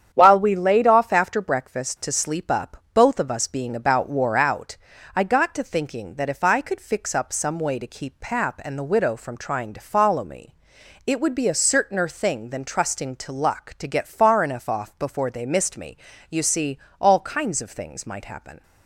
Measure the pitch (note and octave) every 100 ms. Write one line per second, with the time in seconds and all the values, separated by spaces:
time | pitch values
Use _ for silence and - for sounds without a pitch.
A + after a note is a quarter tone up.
0 | _ - F#3 G3 G#3 F#3 F#3 G#3 A#3 A3+
1 | A3+ F3+ F#3 A3 F#3+ C3 - B2+ C3 -
2 | - - - D#3+ - A#2 - - _ -
3 | B3+ C4 C#3 A#2 - C3+ B2 A#2+ C3 C3
4 | - C#3 B2+ A2+ C#3+ G2 - - _ -
5 | - - G3 C4 E4+ - B3+ E3+ D3 A#2+
6 | G2 C#3 C#3 C3+ F3+ A#3 - F#4+ - G#3
7 | - C3+ - - D3+ E3 D3+ C3 A#2+ -
8 | C3+ _ - A#3+ D#3+ - D3+ C#3 C#3+ A3
9 | D#3 A2 - A#2+ - C3+ A2 G#2 - G#3
10 | G#3 D#3+ F2+ C2 - _ _ _ - -
11 | - A3+ D4+ C4 A#3 D3+ - C4+ - G3
12 | E3+ - G#3 B2 A#2 C3 C3 - E3+ -
13 | C3+ B2+ - C3+ D3+ - - - D3 D3
14 | - - A3 A3 D#3 B2 - A2 G#2 _
15 | C#3+ - C3 A#2+ A#2+ F3+ - - D#2 -
16 | - - - D#3+ D3 E3+ D3 C3+ - _
17 | G3 F#3+ - - C#4+ C#3+ A2 - D#2+ C#2+
18 | - G2+ - - - D#2 _ _